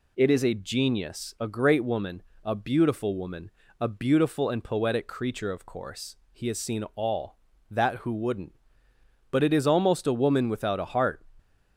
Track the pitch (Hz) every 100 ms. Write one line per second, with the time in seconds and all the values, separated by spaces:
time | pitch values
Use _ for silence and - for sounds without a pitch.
0 | _ - 131 143 123 107 95 120 135 113
1 | 80 - - - 113 110 139 151 120 117
2 | 95 87 - - 107 107 117 143 160 -
3 | 107 95 92 87 85 _ _ _ 117 101
4 | 120 156 160 - 131 117 - 107 113 113
5 | - - 123 - 101 92 - 87 92 -
6 | - - _ - 120 110 - 110 104 -
7 | 110 98 71 _ _ _ _ 107 123 123
8 | 120 110 120 98 85 _ _ _ _ _
9 | _ _ _ 135 151 156 139 165 190 170
10 | 147 120 139 139 120 107 107 98 85 123
11 | 127 - - - _ _ _